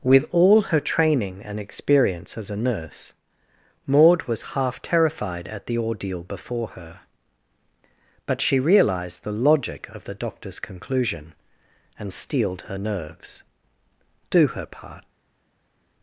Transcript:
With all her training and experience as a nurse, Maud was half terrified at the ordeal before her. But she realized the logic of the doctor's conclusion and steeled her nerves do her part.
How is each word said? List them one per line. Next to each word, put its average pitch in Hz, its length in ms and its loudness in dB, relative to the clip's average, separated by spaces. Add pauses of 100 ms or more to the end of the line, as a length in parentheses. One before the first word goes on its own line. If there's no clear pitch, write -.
With 131 280 6
all 190 300 6
her 160 180 0
training 117 640 0
and 107 160 -6
experience 101 760 0
as 104 140 -8
a 104 80 -4
nurse, 104 560 -4 (720)
Maud 156 380 6
was - 340 -4
half 131 240 -2
terrified 101 680 -2
at 107 200 -10
the 117 100 -2
ordeal 101 460 -4
before 107 460 -6
her. 85 320 -16 (1200)
But 131 160 -2
she - 180 0
realized 123 640 2
the 107 80 -6
logic 120 580 0
of - 160 -14
the 101 100 -8
doctor's - 440 -8
conclusion 92 760 -4 (640)
and 101 120 -4
steeled 98 520 -2
her 98 160 -8
nerves 92 640 -6 (880)
do 165 180 6
her 87 200 -6
part. - 360 -18 (1000)